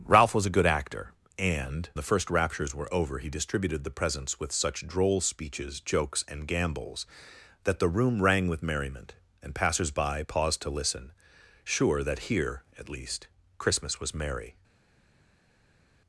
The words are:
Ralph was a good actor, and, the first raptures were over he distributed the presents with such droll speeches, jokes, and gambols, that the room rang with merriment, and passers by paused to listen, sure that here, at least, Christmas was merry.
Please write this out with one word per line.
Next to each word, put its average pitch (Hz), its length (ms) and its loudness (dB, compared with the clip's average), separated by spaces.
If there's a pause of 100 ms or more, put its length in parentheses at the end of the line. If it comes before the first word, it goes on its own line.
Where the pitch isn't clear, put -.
Ralph 110 280 8
was 101 140 2
a 92 80 0
good 92 100 6
actor, 71 480 0 (240)
and, 78 580 -2
the 73 60 -6
first - 280 0
raptures 82 440 0
were 73 180 -6
over 69 260 0
he 76 120 -6
distributed 82 520 -2
the 69 80 -6
presents 73 480 -4
with 76 140 -6
such - 340 -4
droll 92 360 2
speeches, - 580 -6
jokes, - 480 0
and 76 180 -8
gambols, 80 600 -2 (580)
that 98 160 2
the 90 80 6
room 113 340 4
rang 95 260 4
with 82 140 -2
merriment, 69 520 -4 (280)
and 71 120 -10
passers 85 360 0
by 73 320 -2
paused 78 440 0
to 73 80 -4
listen, - 400 -4 (520)
sure 76 400 2
that 71 240 -4
here, 71 360 0 (160)
at - 100 -16
least, 65 380 -10 (320)
Christmas - 400 0
was - 160 -6
merry. 67 420 -6 (1500)